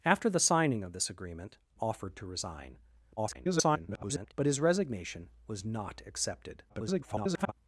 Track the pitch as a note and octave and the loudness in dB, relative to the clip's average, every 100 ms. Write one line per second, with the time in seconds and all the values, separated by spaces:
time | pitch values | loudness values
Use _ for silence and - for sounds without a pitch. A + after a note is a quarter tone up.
0 | E3 G3 A3+ F3 - E3 D#3+ A2+ F#2 F2+ | 6 4 4 4 6 6 6 2 -2 -4
1 | - F#2 F2+ E2 G2 - _ _ A2+ G#2+ | -4 -4 -8 -8 -12 -16 _ _ -2 -2
2 | G2 - F#2+ F2+ F#2+ D#2 C2+ - - - | -8 -10 -8 -6 -6 -8 -14 -18 -20 -20
3 | _ - G#2+ - F3+ E3+ D#3+ D3+ F2 G2+ | _ -4 -4 -2 0 4 4 2 -2 -6
4 | G2+ A#2 G#2+ - C#3+ C#3 D#3+ F#3 D#3+ G#2 | -4 -6 -6 0 0 4 4 2 0 -4
5 | E2+ F2 F2 - - G#2+ G#2+ A2 G2 - | -6 -10 -14 -18 -10 -6 -4 -4 -6 -10
6 | G2+ - - F2+ - - - - A3 F#3 | -10 -4 -4 -4 -10 -14 -12 -6 -2 -2
7 | - - G3+ F3+ F#3+ - | -2 -2 0 0 -2 -4